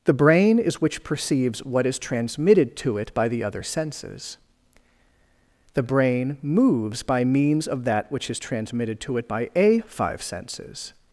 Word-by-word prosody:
The 165 - +6
brain 165 - +6
is 170 -9 -1
which 155 0 -1
perceives 135 -6 -2
what 130 -1 -1
is 130 0 -1
transmitted 125 - +2
to 105 - -3
it 105 +2 -7
by 115 - +1
the 115 0 -4
other 105 -1 -6
senses. 155 -3 -7 1.4
The 140 - +1
brain 130 +1 +1
moves 145 - +2
by 125 -3 0
means 145 +4 +2
of 130 -3 -5
that 105 -4 -1
which - - -5
is - - -4
transmitted 110 0 -5
to 125 -3 -4
it 120 0 -7
by 115 +2 -4
a 215 +5 +5
five - - -5
senses. - - -10
130 Hz, 160 wpm, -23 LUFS, 120-155 Hz, 1.4 s, The